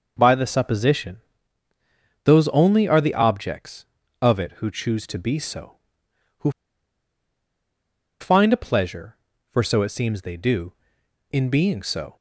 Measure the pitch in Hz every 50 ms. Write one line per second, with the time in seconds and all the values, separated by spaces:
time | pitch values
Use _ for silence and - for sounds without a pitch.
0 | _ _ _ - 120 123 131 131 131 - - 135 123 - 117 101 110 135 147 -
1 | - 92 92 113 _ _ _ _ _ _ _ _ _ _ _ _ _ _ _ _
2 | _ _ _ _ _ - 156 160 151 - - 143 165 190 208 220 214 - 151 156
3 | 143 143 - - 117 113 107 98 - - 78 - _ - - - _ _ _ _
4 | _ _ _ _ 127 123 110 98 87 78 - - 113 107 - - - 120 113 107
5 | - - - 95 90 113 135 156 - - - - - - _ _ _ _ _ _
6 | _ _ _ _ _ _ _ _ - 147 139 _ _ _ _ _ _ _ _ _
7 | _ _ _ _ _ _ _ _ _ _ _ _ _ _ _ _ _ _ _ _
8 | _ _ _ _ - - 185 190 208 220 240 - - - 123 104 92 87 - 90
9 | 85 110 - _ _ _ _ _ _ _ _ 127 113 - - 110 101 107 - -
10 | 123 113 107 95 - 92 87 85 92 123 123 90 85 87 _ _ _ _ _ _
11 | _ _ _ _ _ _ - 139 131 127 123 143 175 196 139 101 87 - - 85
12 | 73 65 _ _